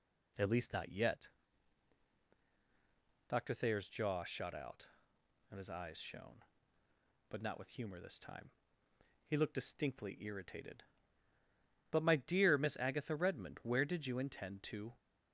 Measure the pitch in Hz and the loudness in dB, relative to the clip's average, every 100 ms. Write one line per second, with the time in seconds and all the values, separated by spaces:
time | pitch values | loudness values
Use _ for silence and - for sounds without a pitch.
0 | _ _ _ - 98 120 - 95 - 95 | _ _ _ 0 4 4 2 -2 -4 0
1 | 113 - - _ _ _ _ _ _ _ | 0 0 -10 _ _ _ _ _ _ _
2 | _ _ _ _ _ _ _ _ _ _ | _ _ _ _ _ _ _ _ _ _
3 | _ _ _ 123 - 120 120 107 - - | _ _ _ -2 0 0 2 2 -2 0
4 | 107 90 - - 90 78 64 - - - | 0 0 -2 -6 -6 -6 -10 -12 -18 -20
5 | _ _ _ _ _ 101 95 87 85 78 | _ _ _ _ _ -10 -8 -6 -6 -8
6 | - - - 67 - _ _ _ _ _ | -10 -10 -14 -18 -20 _ _ _ _ _
7 | _ _ _ 107 107 - - - 110 90 | _ _ _ -4 -2 -4 -8 -6 -6 -6
8 | 87 - - - - _ _ _ _ _ | -8 -10 -10 -12 -14 _ _ _ _ _
9 | _ _ _ 147 151 - - - 147 - | _ _ _ 2 2 2 -2 0 -2 0
10 | 101 - 104 101 92 - - - - _ | -6 -6 -6 -6 -8 -10 -10 -14 -18 _
11 | _ _ _ _ _ _ _ _ _ 160 | _ _ _ _ _ _ _ _ _ 4
12 | 160 160 - 180 196 143 143 - 131 139 | 6 4 4 6 8 8 4 2 0 0
13 | - 151 180 156 82 - 117 123 147 175 | -2 2 2 2 -6 -6 2 2 4 0
14 | 131 123 135 - 95 98 - 104 110 - | 0 0 -2 -4 -6 -6 -6 -6 -6 -12
15 | _ _ _ | _ _ _